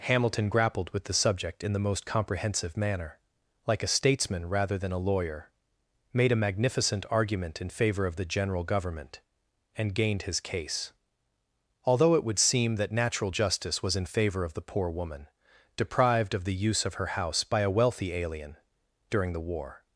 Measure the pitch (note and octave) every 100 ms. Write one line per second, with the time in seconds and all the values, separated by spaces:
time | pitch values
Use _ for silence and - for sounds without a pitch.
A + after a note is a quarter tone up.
0 | - B2+ A#2 - G#2+ A2+ A2+ - F2+ G2+
1 | - - A#2 F#2+ E2+ - G#2+ G2+ G2+ G2
2 | - A2+ G#2 F#2+ A2 G2+ F2 G#2+ G#2 F#2+
3 | D#2+ - _ _ _ _ - A2 G2 -
4 | C3+ C3+ - F#2 E2+ G2+ G2+ G2 F#2+ F#2
5 | F#2+ F#2+ E2+ D2+ - _ _ _ _ _
6 | _ B2 B2 A2+ G#2 G2 B2+ - - G#2
7 | - A2 G#2+ G2+ F2 - F#2 - A2 G2
8 | F#2+ E2 F2 G2+ G2 F2+ E2+ G2+ F2 D#2+
9 | C2+ - _ _ _ _ _ - G#2+ F#2+
10 | A2 G2+ F#2+ E2+ - F#2+ D2 - - _
11 | _ _ _ _ _ _ _ _ - B2
12 | E3 E3 A2+ G2+ - B2+ A#2 A2 G#2 A2
13 | G2+ - G2+ F2+ G2+ - F2+ - G2 F#2
14 | F2+ - G#2+ F#2 F2 - - G#2 F2+ E2+
15 | E2+ D2 D2 _ _ - _ - A#2 -
16 | B2 A#2 G2+ G2+ F2+ F#2+ G#2+ G#2 G2+ -
17 | F#2 - E2+ - - A2 G2+ G2 B2 -
18 | F#2+ F2 E2+ D#2+ D2+ D#2 _ _ _ _
19 | _ G#2+ F2+ E2+ E2 E2 C#2 - _